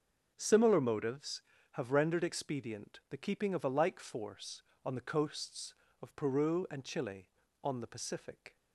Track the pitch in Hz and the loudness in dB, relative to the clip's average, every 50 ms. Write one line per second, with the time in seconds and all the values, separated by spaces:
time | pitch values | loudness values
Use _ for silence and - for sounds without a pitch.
0 | _ _ _ _ _ _ _ - - - 220 214 233 226 208 160 131 120 110 104 | _ _ _ _ _ _ _ -8 4 6 8 8 8 8 8 6 6 4 0 0
1 | 104 113 127 147 - - - - _ _ _ _ _ _ - - 131 117 135 143 | 0 -4 -6 -6 -10 -10 -10 -10 _ _ _ _ _ _ -8 -8 -2 4 4 4
2 | 151 165 165 170 170 170 - - - - 156 139 120 120 107 104 - - - - | 4 4 2 0 0 -2 -4 -8 -6 -4 -6 -4 -4 -6 -8 -8 -10 -14 -20 -20
3 | _ _ 147 135 - - 196 _ 214 202 185 151 143 135 131 143 160 185 - - | _ _ -14 -8 -4 -4 -2 _ 0 0 0 0 0 0 4 4 4 2 2 -4
4 | - - - 127 104 104 101 - - - - - _ _ _ _ _ 139 131 123 | -16 -10 -8 -8 -8 -8 -10 -12 -14 -14 -14 -14 _ _ _ _ _ -6 -6 -6
5 | - - - 156 151 151 - - - - - - - - - _ _ _ _ _ | -6 -2 0 0 0 0 -4 -10 -10 -10 -10 -14 -14 -14 -16 _ _ _ _ _
6 | - - _ - 151 139 131 139 151 160 165 180 185 - 151 139 - - - 175 | -18 -16 _ -2 -2 0 2 2 2 2 2 0 -2 -4 -8 -10 -10 -6 -6 -4
7 | 135 104 98 95 92 _ _ _ _ _ _ _ - 143 135 123 113 - - 117 | -4 -4 -8 -10 -16 _ _ _ _ _ _ _ -4 -4 -2 -2 -6 -8 -10 -10
8 | - - - - - - - _ _ - _ _ _ _ | -8 -6 -8 -8 -8 -14 -16 _ _ -20 _ _ _ _